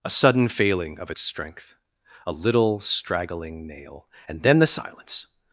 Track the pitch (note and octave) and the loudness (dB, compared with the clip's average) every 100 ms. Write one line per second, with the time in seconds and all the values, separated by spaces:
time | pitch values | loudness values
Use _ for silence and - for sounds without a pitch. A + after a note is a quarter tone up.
0 | - - C3+ B2+ A#2+ - G2+ F#2 D#2+ D#2 | 0 4 4 4 0 2 0 0 -4 -10
1 | F2 E2 - - D#2 - - _ _ _ | -10 -4 -4 -6 -12 -14 -20 _ _ _
2 | _ - - D2+ G2+ A#2 A2 G#2 - - | _ -12 -10 -2 2 4 2 0 -2 -2
3 | - F2+ F2 E2+ D#2+ D#2+ D#2+ D2 C#2+ C#2+ | -2 -4 -4 -8 -8 -10 -14 -16 -18 -20
4 | _ - - D#2 B2+ D#3 D#3 - - - | _ -20 -12 0 4 6 4 0 -6 -14
5 | - - - _ _ | -8 -8 -8 _ _